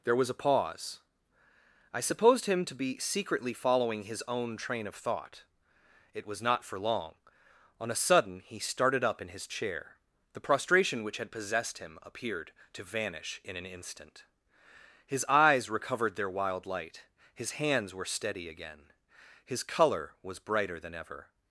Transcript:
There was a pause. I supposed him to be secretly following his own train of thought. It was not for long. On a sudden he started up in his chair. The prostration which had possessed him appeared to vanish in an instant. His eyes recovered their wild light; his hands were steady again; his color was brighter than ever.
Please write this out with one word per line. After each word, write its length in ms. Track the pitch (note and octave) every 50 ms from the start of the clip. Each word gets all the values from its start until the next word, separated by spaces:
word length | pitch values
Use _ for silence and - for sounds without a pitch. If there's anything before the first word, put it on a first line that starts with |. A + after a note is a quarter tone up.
| _
There 120 | B2 A#2+
was 140 | B2 C3 A#2+
a 100 | A#2 -
pause. 600 | - C#3+ C#3 A#2+ F2+ D#2+ E2 - - - - - _ _ _ _ _ _ _ _ _ _ _ _ _ _ _ _ _ _ -
I 60 | A#2
supposed 460 | B2 - E3+ - G#3 A#3 C4 A#3 -
him 200 | G#3 F#3+ F3+ F3+
to 100 | - -
be 220 | B2 C3+ C3 B2+
secretly 560 | - - - - G3+ G3 - - - A#2 B2 A2+
following 500 | - - B2+ B2+ B2+ A#2+ A#2 A2 G#2+ G2
his 200 | G#2 A2+ G2 -
own 300 | - A#2+ B2 A#2+ A#2 A2
train 300 | G2+ - - B2 A#2 G#2+
of 80 | G2 -
thought. 480 | - - B2 G#2+ E2 B1+ - - - - _ _ _ _ _ _ _ _ _ _ - _ _ _
It 120 | G#2+ G#2+
was 160 | G#2 G#2 F#2+
not 240 | A2 A#2+ B2 - -
for 140 | - A2 F#2+
long. 360 | G2 A2+ A2+ G2 E2 D#2+ D#2+ _ _ - _ _ _ - - - - _ _ _
On 120 | A2+ A#2
a 100 | A2+ -
sudden 380 | - - F3+ E3+ A#2+ G2 F2+ F#2
he 180 | - - A#2
started 460 | G#2 - - - - C3 C3 C3+ B2+ B2
up 180 | A2+ G2+ -
in 60 | G2
his 180 | F2 F#2 F#2 -
chair. 520 | - - - A#2 G2+ F2 D2+ - - - _ _ _ _ _ _ _ _
The 80 | C#3
prostration 600 | - - C#3+ C3 - - F3 F#3 F3+ - C#3+ A#2+ G#2+
which 140 | G#2+ -
had 140 | - A2+ G2+
possessed 460 | - A2+ G#2 F#2+ A2 A#2 A#2 - -
him 220 | - - D#2+ D#2+ E2+
appeared 500 | - - _ - B2+ A#2 G2+ E2 D#2 - _ - - _ -
to 100 | - G#2
vanish 580 | F2 A2+ A2 G#2+ G2 E2+ D#2 - - - - -
in 120 | - F#2
an 100 | F2 F2+
instant. 580 | F#2 F#2 F2+ F2 - - - D2+ D2+ _ - - _ _ _ _ _ _ _ _ - - - - - - - _
His 200 | _ C#3 C3 - -
eyes 400 | C3+ D3 D#3 D#3 C#3+ B2+ G#2+ G#2+
recovered 460 | A2 G#2+ - - C3 A2+ A#2 G#2+ F#2+
their 140 | A2 G2+ F#2+
wild 360 | F2+ G2 G2 G2 F#2 F#2 F#2
light; 400 | F#2+ F#2 F2+ E2 E2 - - - _ _ _ - - _
his 160 | - A#2+ -
hands 420 | - - D3 D3+ C#3+ B2 G#2 F#2 F#2
were 120 | F#2+ F#2
steady 440 | - - - - G#2+ G2+ F#2+ E2+ E2
again; 420 | D#2+ E2+ E2 D#2 D2+ D2 C#2+ _ _ _ _ _ - - - - - - _
his 160 | - B2+ A#2
color 540 | - - - - E3 C#3+ G#2 E2 D2 - - _ -
was 160 | F#2 F#2 -
brighter 400 | _ - G#2+ G#2+ G2+ F2+ F2 E2
than 160 | E2 E2 E2
ever. 340 | E2 D#2+ - - C#2+ - _ _ _ _ _